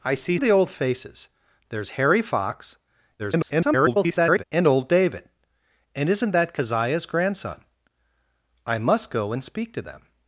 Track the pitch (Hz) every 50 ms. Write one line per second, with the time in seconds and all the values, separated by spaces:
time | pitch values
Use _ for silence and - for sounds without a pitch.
0 | _ 135 135 131 - - 180 175 277 233 202 190 185 - - - 139 131 123 -
1 | - - - - - _ _ _ _ _ _ _ _ _ 113 107 101 - - -
2 | 131 143 175 226 214 - - 107 95 101 - _ - - - _ _ _ _ _
3 | _ _ _ _ 107 104 - 165 - - 143 156 180 285 311 - 247 - 120 208
4 | 185 170 165 180 165 165 170 - 190 _ - 156 147 147 131 135 127 - 175 180
5 | 190 170 107 - - _ _ _ _ _ _ _ _ _ _ _ _ _ _ 139
6 | 147 160 202 202 247 214 175 170 170 165 - - 131 110 117 113 117 123 147 170
7 | - - - 165 180 196 202 - - 104 - - _ _ _ _ _ _ _ _
8 | _ _ _ _ _ _ _ _ _ _ _ _ _ 120 117 110 110 135 202 226
9 | - - - 117 104 104 113 131 131 - _ 220 233 226 - - 90 76 67 -
10 | _ _ _ _ _